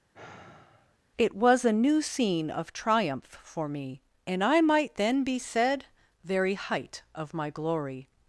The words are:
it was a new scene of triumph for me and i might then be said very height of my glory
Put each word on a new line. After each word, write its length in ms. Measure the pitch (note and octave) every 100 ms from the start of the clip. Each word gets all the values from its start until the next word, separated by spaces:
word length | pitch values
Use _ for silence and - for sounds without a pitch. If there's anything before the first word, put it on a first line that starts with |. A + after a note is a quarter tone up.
| _ - - - - - - _ _ _ _ -
it 160 | A3+
was 300 | G3 A#3+ B3+
a 80 | A#3+
new 300 | G#3+ C4 D4+
scene 500 | D4 - A3 E3+ D#3
of 220 | - E3
triumph 640 | - - A3 D#3+ C3 - -
for 280 | - - D3+
me 320 | C#3+ C3+ B2+ _ _ -
and 160 | F#3
i 160 | G3+ D#4+
might 360 | D#4 D4+ D4
then 280 | - G#3 C4+
be 160 | C4 B3+
said 460 | - A3+ B3 C#4 - _ _ _
very 300 | E3 F#3+ F#3+
height 480 | G3 - F#3+ A#2+ - _
of 180 | D#3 D3+
my 180 | E3 D3+
glory 580 | D3 D#3 E3 C#3 C3 C3+ _